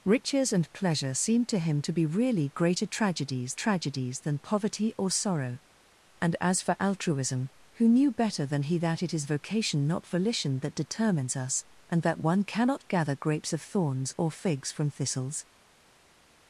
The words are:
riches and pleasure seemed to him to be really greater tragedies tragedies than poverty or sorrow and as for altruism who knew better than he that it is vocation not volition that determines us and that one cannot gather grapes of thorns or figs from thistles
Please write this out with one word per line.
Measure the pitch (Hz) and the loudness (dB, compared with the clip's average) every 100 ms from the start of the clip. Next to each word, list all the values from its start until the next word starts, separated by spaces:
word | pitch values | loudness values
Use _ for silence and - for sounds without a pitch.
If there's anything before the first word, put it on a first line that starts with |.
riches | 185 247 - 277 262 | 4 2 2 0 2
and | 190 160 | 2 0
pleasure | - 190 151 135 | -2 0 0 -2
seemed | 135 - 233 240 | -2 2 2 2
to | 202 | 0
him | 160 147 | 2 0
to | 143 | 0
be | 165 156 | 0 2
really | 180 254 208 139 | 2 2 2 0
greater | - 170 180 214 | 2 2 2 -2
tragedies | - 208 165 143 131 123 | 0 0 0 -4 -4 -4
tragedies | - 226 185 147 135 127 127 | -4 0 0 -2 -4 -4 -4
than | 160 143 | -4 -4
poverty | - 208 208 - 220 - | -2 -2 0 -2 -4 -2
or | 190 | -2
sorrow | - 214 165 127 123 _ _ _ _ _ - | 0 0 0 -2 -6 _ _ _ _ _ -2
and | 175 165 | 0 2
as | 180 185 | 0 0
for | - 175 | 0 0
altruism | 190 190 - 139 131 127 131 - - | 0 0 0 0 0 -2 -4 -8 -20
who | - 226 | 2 6
knew | 240 285 | 6 4
better | 226 220 - 139 | 2 0 0 -2
than | 143 | 0
he | 143 175 | 2 2
that | 165 165 | 2 0
it | 170 | -2
is | 165 143 | -2 -2
vocation | 147 - 214 214 151 143 | -2 0 -2 0 0 2
not | 170 - | 0 -2
volition | 175 202 233 147 131 | -2 0 -2 -2 -2
that | 143 | -4
determines | - 147 - 226 170 127 139 | -4 -6 0 2 2 0 -4
us | 131 - - - - | -4 -6 -6 -20 -2
and | 170 | 2
that | 165 160 | 2 2
one | 160 190 | 2 2
cannot | 196 208 247 277 - | 0 0 0 0 -2
gather | 185 147 | 0 0
grapes | 139 156 151 - | 0 0 -2 -2
of | 160 | -6
thorns | - 208 151 131 135 - | -2 0 0 0 -4 -2
or | 165 | -2
figs | - 202 139 - | -2 -2 -2 -4
from | - 147 | -2 -4
thistles | - 135 131 127 151 - _ _ _ _ _ _ _ _ _ | -2 -4 -4 -6 -8 -12 _ _ _ _ _ _ _ _ _